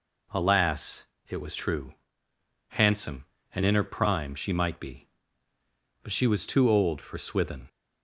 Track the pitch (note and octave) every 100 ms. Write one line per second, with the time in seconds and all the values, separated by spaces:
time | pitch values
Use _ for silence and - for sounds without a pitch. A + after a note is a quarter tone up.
0 | _ _ _ G2 F2+ G2 E2+ D#2 - -
1 | - _ _ F2 D#2 - - D#2 C2 -
2 | _ _ _ _ _ _ _ - G#2+ G2+
3 | - C2+ - _ _ F#2 G2 G#2 F#2+ -
4 | G#2 F2+ C#2+ C#2+ - F2 E2+ E2+ - D2
5 | _ _ _ _ _ _ _ _ _ _
6 | G#2+ - B2 G#2 - C3+ B2 G#2+ F2+ D#2
7 | - F2 - G2 E2+ C#2 B1 _ _ _